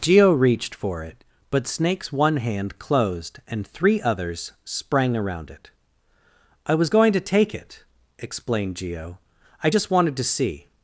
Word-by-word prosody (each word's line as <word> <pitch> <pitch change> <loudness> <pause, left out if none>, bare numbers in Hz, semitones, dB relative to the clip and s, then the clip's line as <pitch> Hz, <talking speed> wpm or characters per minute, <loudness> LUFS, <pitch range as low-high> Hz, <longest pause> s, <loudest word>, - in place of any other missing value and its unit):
Geo 195 +4 +8
reached 130 -7 +2
for 90 -5 -6
it, 80 - -16 0.3
but 135 -3 0
Snake's 175 +3 -2
one 150 +2 +2
hand 100 -6 -5
closed 95 - -1
and 105 -4 -6
three 200 - +2
others 90 - -3
sprang 130 -3 0
around 90 -9 -5
it. - - -20 1.0
"I 155 - +2
was 165 +1 +2
going 220 +5 +6
to 190 - +2
take 205 +3 +2
it," - - -13 0.4
explained 100 -6 -4
Geo. 85 -1 -9 0.5
"I 155 - +5
just 205 +4 +2
wanted 175 -6 +3
to 130 - -2
see." 120 - -1
130 Hz, 155 wpm, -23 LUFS, -, 1.0 s, Geo